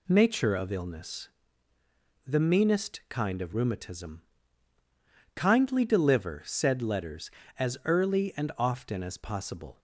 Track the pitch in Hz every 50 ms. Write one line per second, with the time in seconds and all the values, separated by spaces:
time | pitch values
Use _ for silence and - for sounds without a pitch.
0 | _ - 180 202 226 226 226 - - 110 98 92 95 92 101 92 87 90 82 80
1 | 87 - - - - - _ _ _ _ _ _ _ _ _ _ _ _ _ _
2 | _ _ _ _ _ 127 135 151 156 165 180 190 214 208 214 202 - - - -
3 | _ _ - 127 110 98 92 92 92 82 90 110 123 123 107 - - - 90 85
4 | 90 80 78 85 _ _ _ _ _ _ _ _ _ _ _ _ _ _ _ _
5 | _ _ _ _ _ _ _ - - 185 220 254 269 254 254 254 247 226 226 185
6 | 156 139 135 117 95 90 76 71 - - - - - 139 131 127 120 110 107 95
7 | 85 80 76 - - - - - - - _ - 131 123 127 143 _ - 165 175
8 | 185 196 196 196 196 196 - - 151 147 - - 120 127 131 127 - - 104 92
9 | 90 90 - - - - 107 98 - - 98 82 - 67 60 _